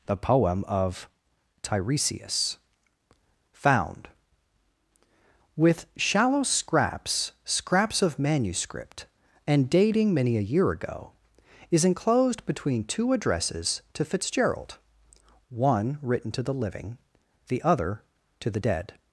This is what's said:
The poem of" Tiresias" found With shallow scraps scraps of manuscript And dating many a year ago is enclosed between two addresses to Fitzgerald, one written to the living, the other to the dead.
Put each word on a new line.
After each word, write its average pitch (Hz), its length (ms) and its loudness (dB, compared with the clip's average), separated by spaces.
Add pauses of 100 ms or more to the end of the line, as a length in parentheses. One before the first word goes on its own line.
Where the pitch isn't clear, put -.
The 101 100 0
poem 98 500 2
of" 95 400 -2 (540)
Tiresias" - 960 -2 (920)
found - 580 0 (1500)
With 160 300 4 (100)
shallow 254 460 2
scraps - 920 0 (120)
scraps - 560 0
of 170 160 0
manuscript 135 880 -4 (400)
And 143 240 2
dating 208 460 4
many 123 240 2
a 101 80 -2
year 143 240 2
ago - 400 -8 (580)
is 165 160 4
enclosed 233 600 2
between 131 380 -2
two 240 300 -2
addresses 85 680 -2 (100)
to - 100 -4
Fitzgerald, - 760 -2 (720)
one 123 520 0
written 120 300 -2
to 127 120 -6
the 135 100 -4
living, 117 440 -6 (500)
the 127 140 -2
other 107 400 0 (380)
to - 100 -4
the 107 100 -4
dead. 95 360 -2 (200)